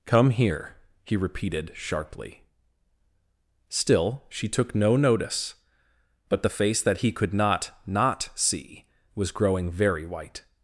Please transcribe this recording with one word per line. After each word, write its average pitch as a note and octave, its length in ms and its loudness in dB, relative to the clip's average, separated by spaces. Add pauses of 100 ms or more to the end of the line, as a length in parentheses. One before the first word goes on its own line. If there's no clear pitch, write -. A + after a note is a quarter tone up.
"Come B2 260 6
here," G#2+ 440 0 (280)
he - 120 -2
repeated F2 600 -4
sharply. - 720 -10 (1200)
Still A2 600 2
she - 200 -6
took - 240 -2
no G#2+ 220 4
notice, B2+ 600 0 (720)
but G2 160 0
the A2 60 2
face G#2+ 320 0
that G2 180 2
he A#2 140 2
could G2 220 -2
not G2+ 520 0
not G#2 480 -2
see - 540 -6 (260)
was G2 180 -2
growing F#2+ 380 0
very F2 360 0
white. E2 400 -12 (180)